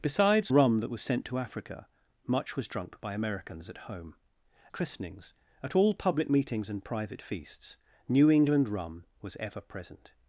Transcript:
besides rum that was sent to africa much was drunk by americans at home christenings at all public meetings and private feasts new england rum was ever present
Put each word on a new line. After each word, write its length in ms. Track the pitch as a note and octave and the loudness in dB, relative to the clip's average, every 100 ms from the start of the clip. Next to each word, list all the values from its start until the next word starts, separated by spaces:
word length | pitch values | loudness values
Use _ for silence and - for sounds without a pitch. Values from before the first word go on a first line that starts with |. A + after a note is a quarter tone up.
besides 500 | C#3+ - G3+ G#3+ G#3+ | -2 2 4 4 6
rum 260 | C3+ C3+ A#2 | 6 6 4
that 120 | - | 0
was 120 | A#2 | -6
sent 240 | - B2 - | -4 -4 -2
to 120 | B2+ | -6
africa 500 | B2 A2+ - - - _ _ _ - | -6 -10 -10 -14 -14 _ _ _ -2
much 300 | B2 - - | -2 -2 -8
was 140 | A#2 | -6
drunk 260 | A2 F2+ - | -8 -8 -10
by 120 | G#2 | -8
americans 560 | G#2 A2 G2 - E2+ F2+ | -4 -2 -4 -8 -14 -12
at 200 | - - | -14 -12
home 260 | F#2+ E2 - _ _ _ _ _ | -12 -12 -18 _ _ _ _ _
christenings 680 | - F3 - F2+ F#2 - _ _ _ | -8 -8 -6 -10 -10 -20 _ _ _
at 100 | C3+ | 0
all 220 | F#3 G#3+ G3+ | 4 4 2
public 340 | F#3+ D3+ D3 | 0 0 2
meetings 400 | C#3 C3+ A2+ G2+ | 2 2 -4 -4
and 140 | G2+ | -8
private 380 | - A2+ G#2 G2 | -4 -6 -6 -10
feasts 540 | - F#2 D2 - - - _ _ - | -8 -10 -10 -18 -20 -20 _ _ 0
new 220 | C3 D3+ | 6 8
england 380 | D3+ D3 D3 A#2+ | 8 6 4 2
rum 360 | G2+ E2 E2+ - _ | -2 -6 -10 -18 _
was 160 | G2 - | -12 -8
ever 200 | G#2+ - | -8 -8
present 520 | _ G2 F2 - - _ | _ -14 -12 -18 -20 _